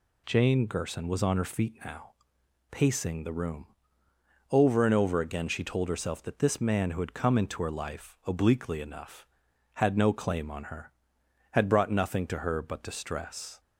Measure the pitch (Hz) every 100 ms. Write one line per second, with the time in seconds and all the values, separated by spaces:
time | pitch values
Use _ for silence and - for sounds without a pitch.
0 | _ _ - 117 123 131 110 90 85 -
1 | 85 92 98 92 87 - 113 110 - 78
2 | - _ _ _ _ _ _ - 143 131
3 | 90 82 80 82 87 76 - _ _ _
4 | _ _ _ _ _ 135 143 117 113 107
5 | 98 87 82 85 82 - 90 95 90 85
6 | 87 80 - - 143 - 117 107 92 82
7 | 87 - 123 123 95 - 82 76 76 76
8 | - _ - 92 104 127 - 78 73 73
9 | 71 - _ _ _ _ _ - 104 101
10 | 104 104 - 85 76 76 76 78 - _
11 | _ _ _ _ _ 120 101 104 98 101
12 | 92 95 87 85 85 80 78 78 - -
13 | - 78 - - - - _